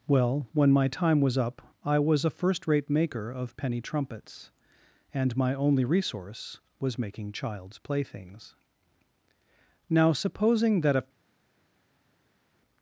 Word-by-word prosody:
Well, 135 -1 +2
when 145 -2 +5
my 135 -1 +5
time 160 +1 +2
was 135 -2 +2
up 120 -1 -2 0.2
I 150 0 +2
was 150 0 +2
a - - +4
first 180 +4 -2
rate 150 -2 +2
maker 145 -8 -1
of 125 -1 -8
penny 120 -2 -3
trumpets, 115 - -7 0.6
and 130 -3 -1
my 130 0 +1
only 140 -1 +2
resource 115 - -3 0.2
was 130 -3 -3
making 105 -2 -6
child's 105 -4 -8
playthings. 110 -9 -7 1.4
Now, 160 0 +5
supposing 215 - +2
that 145 -2 +3
a 130 - +1
135 Hz, 125 wpm, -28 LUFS, 120-150 Hz, 1.4 s, when